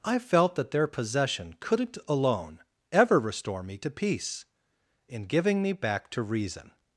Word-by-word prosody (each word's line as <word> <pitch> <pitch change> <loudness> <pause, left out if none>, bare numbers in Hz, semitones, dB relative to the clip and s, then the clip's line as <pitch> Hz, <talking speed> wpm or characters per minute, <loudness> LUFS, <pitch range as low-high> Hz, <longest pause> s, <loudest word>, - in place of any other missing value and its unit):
I 230 +3 +1
felt 180 -7 +4
that - - -3
their 150 0 +2
possession 125 - -2
couldn't 235 0 -1
alone 125 - 0 0.3
ever - - +7
restore 105 -3 -5
me 95 +1 -11
to 150 - -5
peace, 195 +6 -3 0.6
in 115 -4 -10
giving 180 - +2
me 195 0 0
back 105 - -3
to 120 - -3
reason. 105 -5 -5
135 Hz, 155 wpm, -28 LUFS, -, 0.6 s, ever